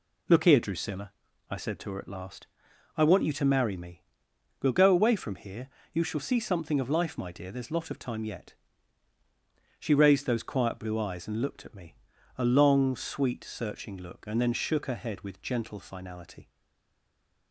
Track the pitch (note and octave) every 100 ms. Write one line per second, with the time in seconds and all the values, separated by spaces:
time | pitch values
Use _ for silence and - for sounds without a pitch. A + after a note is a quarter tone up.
0 | _ _ - E3 F3 C3+ - F#2 - F#2+
1 | G2+ _ _ _ _ G2 - - G#2+ G2
2 | - F#2+ F#2 - - _ _ _ _ -
3 | D#3 F#3 F3+ C3+ C#3 C3+ A#2 F#2 F2 F2
4 | _ _ _ _ _ _ C3+ B2 F#3+ F3+
5 | A3 A3+ - G2 G2+ G2+ C3+ _ _ E3
6 | E3+ D3+ - B3 - F3 D#3+ C#3+ B2+ D#3
7 | E3+ - F2+ F2 F#2 A#2 A#2 D#3+ - C#3+
8 | - A2 A2 F2+ - _ _ _ _ _
9 | _ _ _ _ _ _ _ _ - C#3+
10 | D3 C#3+ - A#2 - C3+ A#2+ A2+ A2 A2
11 | G#2 F2+ - G#2+ C3 - - G2+ E2+ -
12 | _ _ _ - B2 B2+ C#3+ C#3 C3+ B2+
13 | - - C3 B2 - - A2 - - F#2+
14 | F2+ - - A2+ B2 A#2 - D#3 C#3+ A#2
15 | A#2+ G2 G2 - - B2 G#2+ G2+ - F#2
16 | F2+ F2+ E2+ - - _ _ _ _ _
17 | _ _ _ _ _